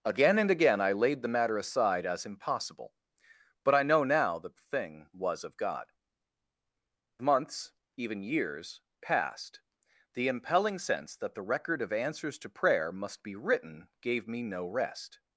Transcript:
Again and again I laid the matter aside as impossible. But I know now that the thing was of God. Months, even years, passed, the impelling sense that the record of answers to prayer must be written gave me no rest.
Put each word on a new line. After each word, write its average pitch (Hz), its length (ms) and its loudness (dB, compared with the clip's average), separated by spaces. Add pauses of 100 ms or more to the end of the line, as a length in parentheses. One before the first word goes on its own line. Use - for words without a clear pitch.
Again 139 360 4
and 202 100 2
again 156 320 6
I 98 120 4
laid 123 280 2
the 117 60 -4
matter 117 300 0
aside 98 480 0
as 87 200 -4
impossible. 107 680 -8 (680)
But 139 120 6
I 139 80 6
know 151 200 4
now 131 360 2
that 87 160 -12
the - 60 -20
thing 78 520 -6
was 90 300 -2
of 82 140 -12
God. 82 340 -4 (1300)
Months, 139 520 0 (240)
even 107 260 -6
years, 98 580 -4 (200)
passed, - 600 -4 (520)
the 123 160 -2
impelling 175 500 0
sense 78 400 -4
that - 160 -6
the 107 80 -8
record 135 400 -4
of 101 100 -2
answers 139 480 -4
to - 120 -14
prayer 90 420 2
must 98 300 -8
be 101 120 -10
written 98 540 -4 (140)
gave 120 260 -2
me 120 140 -6
no 92 240 -6
rest. - 540 -6 (160)